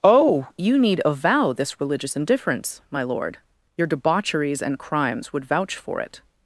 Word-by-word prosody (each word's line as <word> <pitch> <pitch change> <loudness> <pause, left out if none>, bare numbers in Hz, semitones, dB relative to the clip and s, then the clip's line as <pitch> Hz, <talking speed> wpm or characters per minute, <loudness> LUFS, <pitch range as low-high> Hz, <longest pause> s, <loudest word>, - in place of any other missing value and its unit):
"Oh, 205 - +7
you 225 +10 +3
need 210 -8 +4
avow 140 -2 +3
this 135 +2 -4
religious 140 -1 -3
indifference, 150 - -1
my - - -3
Lord; - - -4 0.4
your 170 - +2
debaucheries 160 -2 0
and 140 -1 -3
crimes 145 -6 -2
would 145 -2 -5
vouch 185 +7 -1
for - - -7
it." - - -12
150 Hz, 160 wpm, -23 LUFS, 140-190 Hz, 0.4 s, Oh